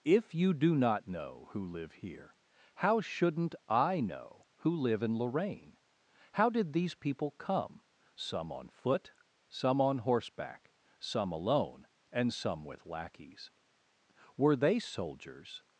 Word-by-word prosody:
"If 220 -4 +5
you 185 +3 +4
do 160 +4 +5
not 120 -9 +3
know, 90 -2 -9
who 105 - -5
live 85 -3 -9
here, - - -14 0.4
how 220 +4 +4
shouldn't 170 -4 0
I - - +4
know, - - -6 0.2
who 160 +2 +1
live 120 -7 +1
in 115 -1 +1
Lorraine?" 120 - -3 0.6
"How 215 +3 +6
did 225 -11 0
these 170 0 0
people 145 0 -3
come?" - - -3 0.3
"Some 80 0 -5
on - - -10
foot, - - -1 0.4
some 130 +1 +1
on 135 0 +4
horseback; 120 -2 -2 0.3
some 95 -4 -2
alone, 80 -5 0 0.2
and 120 -1 +1
some 80 -5 -3
with 75 - -14
lackeys." 80 +1 -11 0.9
"Were 145 +2 +6
they 145 - +4
soldiers?" - - -8
135 Hz, 135 wpm, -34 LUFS, 105-170 Hz, 0.9 s, How